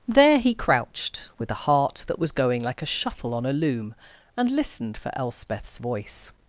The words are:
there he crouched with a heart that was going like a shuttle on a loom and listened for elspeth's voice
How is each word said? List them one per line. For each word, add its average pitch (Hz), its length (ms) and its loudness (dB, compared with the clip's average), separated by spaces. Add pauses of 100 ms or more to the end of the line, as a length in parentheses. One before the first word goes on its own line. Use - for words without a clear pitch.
there 277 320 8
he 240 140 2
crouched - 840 -2
with 113 140 -6
a - 160 -4
heart 143 400 2
that - 120 -4
was 160 120 0
going 123 320 0
like 123 180 -6
a 156 60 -6
shuttle - 460 -4
on 120 120 -4
a 135 80 0
loom 123 400 -2 (420)
and 247 140 0
listened 240 480 0
for - 200 -8
elspeth's - 600 -4
voice 120 540 -4 (180)